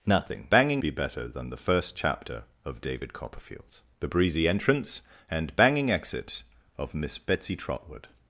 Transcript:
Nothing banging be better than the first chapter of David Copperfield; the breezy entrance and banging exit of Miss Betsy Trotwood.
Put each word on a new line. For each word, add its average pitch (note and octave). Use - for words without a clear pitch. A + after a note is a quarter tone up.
Nothing -
banging C#3
be D#2+
better C2
than B1
the B1
first F2+
chapter -
of C2
David B1+
Copperfield; -
the -
breezy D#2+
entrance A2+
and D#2+
banging C3+
exit -
of C#2+
Miss D2+
Betsy -
Trotwood. -